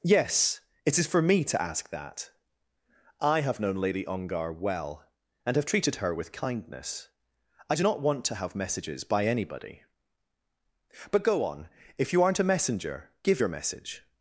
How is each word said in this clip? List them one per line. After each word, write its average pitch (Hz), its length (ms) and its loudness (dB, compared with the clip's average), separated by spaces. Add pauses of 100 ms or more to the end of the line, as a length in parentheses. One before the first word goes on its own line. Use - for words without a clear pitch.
"Yes; - 580 2 (240)
it 143 120 4
is 170 100 0
for 170 140 4
me 175 220 4
to - 180 0
ask 82 280 -6
that. - 420 -12 (880)
I 151 220 4
have 135 180 0
known 101 160 0
Lady 95 320 0
Ongar 90 440 -4
well, 82 540 -4 (400)
and 127 100 0
have 147 100 2
treated 185 300 0
her 90 180 -2
with 80 180 -6
kindness. - 800 -8 (600)
I 151 60 4
do 147 80 0
not 190 200 2
want 139 240 0
to - 100 -2
have 92 200 -6
messages 90 480 -6
by 104 220 2
anybody. 107 580 -4 (1300)
But 202 120 4
go 196 200 2
on. 76 260 -6 (280)
If - 160 0
you 175 100 6
aren't 185 160 4
a 196 40 2
messenger, 110 680 -2 (120)
give 185 180 4
your 107 100 4
message." - 580 -8 (140)